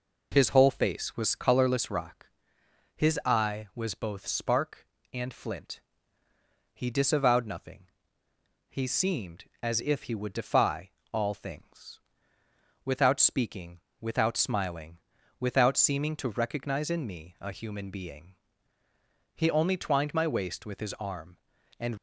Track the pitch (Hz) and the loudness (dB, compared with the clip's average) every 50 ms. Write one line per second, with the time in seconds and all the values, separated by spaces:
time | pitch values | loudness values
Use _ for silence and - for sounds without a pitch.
0 | _ _ _ _ _ _ - 139 131 - - 135 135 135 - - 120 98 82 - | _ _ _ _ _ _ 4 4 4 6 8 8 8 8 6 2 -2 -2 0 -4
1 | - - - - 110 - - _ - 131 127 131 131 127 127 123 - - 104 87 | -8 -8 -6 -4 -4 -4 -4 _ 2 2 4 4 4 2 2 -2 -2 -2 -4 -4
2 | 82 82 - _ - _ _ _ _ _ _ _ _ _ _ _ _ _ _ - | -4 -4 -16 _ -20 _ _ _ _ _ _ _ _ _ _ _ _ _ _ 0
3 | 151 156 156 147 - 127 123 113 107 107 104 107 107 101 _ 120 113 110 - _ | 2 2 2 0 0 2 2 2 2 0 -2 -6 -10 -10 _ -4 -4 -4 -4 _
4 | 117 107 101 98 - - - - - - 123 135 156 _ - - _ _ _ _ | -6 -6 -6 -6 -8 -8 -8 -6 0 2 2 2 0 _ -10 -20 _ _ _ _
5 | _ _ - 123 123 127 - - - 120 98 80 - - - - _ _ _ _ | _ _ -8 -6 -6 -6 -8 -8 -6 -6 -6 -6 -8 -14 -16 -18 _ _ _ _
6 | _ _ _ _ _ _ _ _ _ _ _ _ _ _ _ - 127 123 117 135 | _ _ _ _ _ _ _ _ _ _ _ _ _ _ _ -6 -6 -2 0 0
7 | 139 - 156 147 135 127 120 123 120 107 90 85 _ - 87 87 - _ _ _ | 0 2 2 4 4 4 4 4 0 -2 -8 -10 _ -14 -18 -18 -20 _ _ _
8 | _ _ _ _ _ _ _ _ _ _ _ _ _ _ _ 139 131 123 - - | _ _ _ _ _ _ _ _ _ _ _ _ _ _ _ -4 -4 -2 0 0
9 | 180 196 185 127 98 87 82 - - _ _ _ - 117 120 113 - 147 147 135 | 0 0 0 -2 -4 -8 -12 -16 -20 _ _ _ -4 -2 -2 -2 0 0 -2 -2
10 | - - 113 101 104 104 - 117 - - - 131 117 92 78 82 92 - _ _ | -2 -6 -4 -4 -4 -4 -4 -6 -4 2 4 4 4 4 0 -4 -10 -16 _ _
11 | _ _ - 110 107 101 104 - - 98 80 80 - _ - - - - - _ | _ _ -2 -2 -2 -2 -2 -4 -8 -10 -10 -10 -16 _ -20 -20 -20 -20 -20 _
12 | _ _ _ _ _ _ _ _ _ _ _ _ _ _ _ _ _ 135 131 - | _ _ _ _ _ _ _ _ _ _ _ _ _ _ _ _ _ -4 2 4
13 | 143 127 143 - - - _ 135 120 - - 95 87 85 87 - _ _ _ _ | 4 4 6 4 2 2 _ 0 -2 -2 -4 -12 -12 -12 -14 -18 _ _ _ _
14 | 113 113 - 127 113 117 - - - - 117 101 95 90 85 82 78 80 85 - | -6 -2 0 2 0 0 0 -2 -2 0 0 0 0 -2 -4 -8 -12 -14 -16 -20
15 | _ _ _ _ _ _ _ _ 127 123 - 135 123 131 135 - - - 143 139 | _ _ _ _ _ _ _ _ -4 0 4 6 4 6 6 4 4 4 4 0
16 | 147 156 156 - - 120 104 123 117 - - 139 - 143 135 143 151 151 170 170 | 0 -2 -4 -2 -4 -4 0 0 -2 -2 -2 -6 -4 -4 -4 -2 -2 -2 -2 -2
17 | 147 107 90 80 80 90 - _ - 98 98 - 117 110 104 101 98 98 92 95 | -2 -4 -6 -8 -10 -14 -16 _ -10 -10 -8 -8 -8 -8 -6 -6 -8 -6 -8 -8
18 | 92 85 71 76 80 95 95 _ _ _ _ _ _ _ _ _ _ _ _ _ | -8 -8 -10 -12 -16 -20 -20 _ _ _ _ _ _ _ _ _ _ _ _ _
19 | _ _ _ _ _ _ _ - 160 165 - 156 165 185 190 180 - - 147 135 | _ _ _ _ _ _ _ 0 0 2 2 2 2 2 0 -2 0 0 2 2
20 | 147 143 - 160 165 160 123 104 95 87 - - - 107 101 - 110 101 - - | 2 0 0 -2 0 0 0 0 -2 -2 -6 -8 -10 -10 -8 -6 -6 -8 -6 -6
21 | 107 101 92 82 80 85 87 _ _ _ _ _ _ _ _ _ 120 120 117 98 | -6 -6 -6 -8 -12 -16 -20 _ _ _ _ _ _ _ _ _ -6 -6 -4 -4